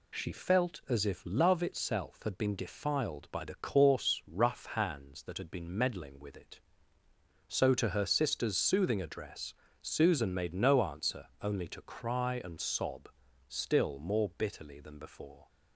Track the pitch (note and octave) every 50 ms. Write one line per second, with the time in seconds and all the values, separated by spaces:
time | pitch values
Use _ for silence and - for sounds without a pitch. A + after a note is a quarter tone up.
0 | _ _ - - - - E2+ - - - F#3 F#3 F3 E3+ - - _ - B2+ G#2+
1 | G2+ G#2 F#2 - - - F#2 B2 D#3+ F#3 F#3 E3 E3+ - - - - - A#2+ G2
2 | D#2+ - - - - A2 F#2+ _ G#2+ G#2 G2+ - F#2 - - - - D3 D3 C#3
3 | A#2+ F2+ D2+ D2 - - - E2 D#2 D#2 D2+ _ - - - C#3+ C#3+ C#3 C3+ B2+
4 | - - - - - - E2 F#2 A2+ B2 A#2+ - - - - A2+ G#2 F#2 D2+ C#2+
5 | C#2 C#2 C#2 - - - F2 - F2+ D#2+ - F2 E2+ E2+ F2+ G#2 B2 C3 A2+ F2+
6 | D2+ C#2+ C#2 C#2 D2 C#2+ - D#2 - _ - - _ _ _ _ _ _ _ _
7 | _ _ _ _ _ _ _ _ _ _ - - C3 C3 B2+ - B2 G2+ - G#2
8 | G2+ - - - D#3 - - - - G#2+ F#2 - - - - G#3 G3 C#3 A#2 G2
9 | F2 D2 - - D#2 D2 - - - - - _ _ _ _ _ - - - -
10 | D#3 F3+ E3+ C3+ A#2 F#2+ F2+ F#2 F2 E2+ D#2+ F#2+ A2 C3+ C#3+ C3 G2+ D#2+ D2 D2
11 | - - - C#2+ D2 - _ _ - G#2 G#2 F#2+ F2 D#2 - - - - - -
12 | - A#2 B2 B2+ B2 B2 B2+ B2 - F2 E2 - - - - - G2 D2+ C2+ C#2
13 | C#2+ - _ _ _ - _ _ _ _ - - - - D3+ C#3+ G#2+ D#2 C#2+ C#2
14 | D#2 F2 G#2+ A2 G#2+ F#2+ - - G#2+ G2+ - - D#2 D2 C#2+ D2 D2 D2+ D2+ D2
15 | D2+ - - - D2 C#2 C#2 C#2 C2 _ _ _ _ _ _